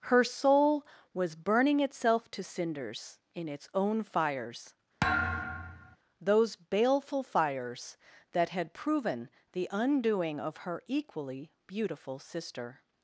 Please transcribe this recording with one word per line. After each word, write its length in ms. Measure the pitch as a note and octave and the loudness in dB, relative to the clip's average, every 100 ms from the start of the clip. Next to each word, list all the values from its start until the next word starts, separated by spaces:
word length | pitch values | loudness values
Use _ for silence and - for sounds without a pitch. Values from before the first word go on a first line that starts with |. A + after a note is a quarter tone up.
Her 180 | - B3 | 6 4
soul 600 | A#3+ - C#4 C#4 D4 D4+ - - _ | 4 2 4 6 6 2 -4 -20 _
was 220 | F3+ F3+ | -4 -4
burning 440 | D#3+ D#3+ A3 C#4 C#4+ | -2 2 4 4 4
itself 500 | C#4 - A#3 A3+ - | 0 2 2 2 0
to 120 | - | -12
cinders 760 | F#3 - E3 D3 A#2 A#2+ - - _ | -8 -4 -4 -4 -6 -8 -14 -20 _
in 120 | F3+ D#3+ | -10 -8
its 220 | C#3+ - | -10 -4
own 300 | F#3+ G3+ A3 | 0 2 0
fires, 720 | G#3 F3 D#3 C3+ A#2 A#2 - _ _ _ - - - - - - - - - _ _ _ | 0 0 0 -2 -6 -10 -16 _ _ _ 2 2 0 -4 -8 -10 -12 -16 -20 _ _ _
those 360 | E3 G#3+ A3+ - | 2 4 4 -2
baleful 680 | _ G3 B3 C#4 C4+ C#4 | _ 0 2 2 0 -6
fires 760 | C4 F#3 D#3 C3+ B2 B2 - - - - _ | 0 2 2 0 -6 -10 -14 -18 -20 -20 _
that 180 | F3 E3+ | 0 0
had 240 | F3+ E3 | -2 -6
proven 540 | - D4+ D4+ G#3+ B2 A#2+ _ _ | -6 -2 -2 -2 -6 -8 _ _
the 160 | F3+ F3 | -6 -4
undoing 680 | G3+ B3+ C#4+ A3+ G3+ E3 D3 | -2 0 2 2 0 -2 -4
of 180 | C#3 - | -6 -6
her 240 | F3+ E3+ - | -8 -8 -4
equally 640 | C#4 D4 D#3+ C3+ C3+ D#3 _ - | -6 -4 -10 -8 -10 -12 _ -12
beautiful 520 | G3 G#3+ D3 - C3+ | -6 -4 -6 -8 -10
sister. 600 | - E3+ - - A#2+ C3+ _ _ | -8 -10 -8 -10 -10 -12 _ _